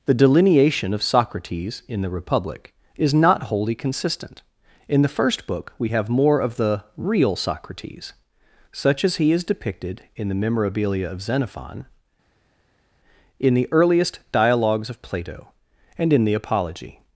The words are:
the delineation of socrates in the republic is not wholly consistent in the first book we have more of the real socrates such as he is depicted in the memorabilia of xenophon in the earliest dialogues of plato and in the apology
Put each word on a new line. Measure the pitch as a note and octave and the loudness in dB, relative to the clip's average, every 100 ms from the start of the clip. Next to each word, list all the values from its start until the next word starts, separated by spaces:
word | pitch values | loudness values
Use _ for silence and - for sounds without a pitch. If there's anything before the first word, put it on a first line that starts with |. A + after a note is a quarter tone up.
the | - | 2
delineation | B2 C3+ D3 F#3+ D3+ D3 - F#2+ | 4 6 6 6 6 4 2 -4
of | G#2 | -4
socrates | - B2 A#2 G#2 - E2+ F#2 - - | 0 0 0 -8 -8 -8 -8 -10 -8
in | A2 | -6
the | F#2+ | -4
republic | F#2 - B2+ F2+ A#1+ - _ _ | -6 -2 -2 -2 -12 -18 _ _
is | - D3+ | -4 0
not | D3+ E3 - | 4 4 2
wholly | A#2 G#2+ G#2+ | -2 -4 -2
consistent | A#2 C#3 C3 E3+ - - - _ _ _ _ - | -4 -6 -4 -6 -6 -12 -18 _ _ _ _ 0
in | C#3+ | 2
the | C#3+ | 2
first | - C4 - | 2 -2 -2
book | - F2 - _ | -6 -8 -8 _
we | A2+ | -2
have | A2+ G#2 | -2 0
more | B2 D3 D3 | 2 2 2
of | A#2 A2+ | 0 0
the | G#2+ G2+ - - | 0 0 -6 -8
real | F#3 A3 A#2+ F2 | -2 0 0 0
socrates | - E2 - - - - - _ _ _ _ _ _ | -4 -6 -10 -14 -14 -16 -18 _ _ _ _ _ _
such | - C#3 C#3 | -2 0 2
as | F#3+ - | 0 2
he | D3+ | 2
is | E3+ | 2
depicted | F3 G#3 - - F2+ G2+ _ - | 0 -4 -4 -6 -8 -10 _ -6
in | G2+ | -4
the | |
memorabilia | G2 A2 A#2 G#2 G#2 G#2 G2 F2 | -2 0 0 0 0 -2 -2 -4
of | F2+ | -6
xenophon | G2+ C3 A#2+ - B2+ G#2+ C3 _ _ _ _ _ _ _ _ _ _ _ _ _ _ _ | -4 -4 -4 -8 -14 -14 -16 _ _ _ _ _ _ _ _ _ _ _ _ _ _ _
in | C3+ | 2
the | B2 B2+ | 2 2
earliest | D#3+ F3 F3 F3 - _ | 2 4 2 0 -6 _
dialogues | A#2 A2+ A#2+ A2 G#2+ G#2+ | 2 2 4 2 -2 -4
of | A2+ | -14
plato | - F2+ F2 D#2+ - _ _ _ _ - | -8 -8 -8 -14 -18 _ _ _ _ -4
and | E3 | 2
in | C#3 | 4
the | G#2+ | 4
apology | G#2 - A2 F2 E2 A#1+ - _ | 0 0 -2 -2 -8 -16 -20 _